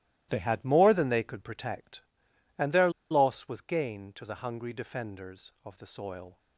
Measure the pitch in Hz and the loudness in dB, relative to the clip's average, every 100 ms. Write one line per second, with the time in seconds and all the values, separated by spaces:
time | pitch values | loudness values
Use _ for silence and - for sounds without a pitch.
0 | _ _ _ 117 98 110 127 151 202 185 | _ _ _ -4 -2 -2 4 6 8 6
1 | 135 117 107 104 - 110 127 98 _ - | 2 0 0 -10 -12 -10 -8 -10 _ -20
2 | _ _ _ _ _ - 143 180 180 - | _ _ _ _ _ -4 2 4 4 0
3 | _ 151 135 - - 117 - 170 135 104 | _ 4 4 2 -10 -12 -4 -4 -2 -6
4 | 98 - 107 98 127 117 120 117 117 131 | -12 -14 -12 -8 -8 -8 -8 -10 -8 -8
5 | 113 95 92 92 - _ 104 95 101 - | -8 -10 -14 -16 -20 _ -20 -18 -18 -10
6 | 101 92 90 90 _ | -10 -10 -14 _ _